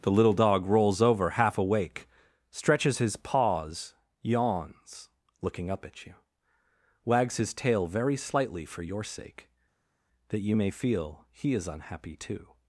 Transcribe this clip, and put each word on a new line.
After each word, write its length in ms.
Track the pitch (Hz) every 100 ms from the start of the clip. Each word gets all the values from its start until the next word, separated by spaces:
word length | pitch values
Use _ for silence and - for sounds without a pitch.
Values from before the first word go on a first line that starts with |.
The 80 | -
little 220 | 101 113
dog 320 | 101 110 95
rolls 360 | 92 110 104 98
over 300 | 117 107 85
half 260 | - 110 -
awake, 500 | 95 107 85 - - _ _ _ _
Stretches 440 | - - 151 147 123
his 180 | 117
paws, 800 | - - 135 117 85 78 85 - _ _ _
yawns, 880 | - 117 120 92 78 - - - - _ _ _
looking 280 | 90 - 90
up 160 | 95
at 200 | - -
you, 100 | - - _ _ _ _ _ _ _ _
Wags 320 | - 120 127 -
his 160 | 110
tail 340 | - 123 110 85
very 300 | 101 131 139
slightly 480 | - 143 135 87
for 180 | 78 -
your 200 | 85 101
sake, 460 | 110 - - - - _ _ _ _ _ _ _ _
That 120 | 107
you 160 | 104
may 160 | 107 98
feel 560 | - 127 104 76 76 _
he 240 | _ 147
is 140 | 117 85
unhappy 480 | 76 - 80 87 76
too. 380 | - 101 - _